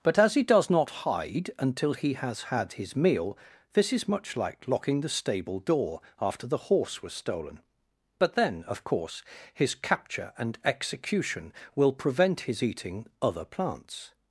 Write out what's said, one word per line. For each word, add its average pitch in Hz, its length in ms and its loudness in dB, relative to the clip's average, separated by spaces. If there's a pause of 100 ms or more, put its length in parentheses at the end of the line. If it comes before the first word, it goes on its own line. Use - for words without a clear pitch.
But 165 140 4
as 208 160 6
he 285 100 4
does 208 260 6
not 165 200 4 (160)
hide 92 540 -2
until 135 340 0
he 139 200 -2
has 127 300 -6
had 110 300 -2
his 98 220 -10
meal, 123 420 2 (360)
this 208 200 2
is 247 140 -2
much - 280 -4
like 98 320 -4
locking 139 340 0
the 151 80 -4
stable 95 500 -2
door 98 420 0 (180)
after 98 280 -2
the 139 100 0
horse - 460 2
was 87 100 -12
stolen; 82 480 -6 (560)
but 180 180 2
then, 120 280 0
of - 200 -6
course, - 400 -4 (300)
his 135 220 0
capture - 600 -2
and 113 260 -4
execution - 880 -2 (220)
will 139 180 4
prevent 156 480 2
his 120 220 -2
eating 104 440 -4 (140)
other 82 240 0
plants. - 680 -8 (160)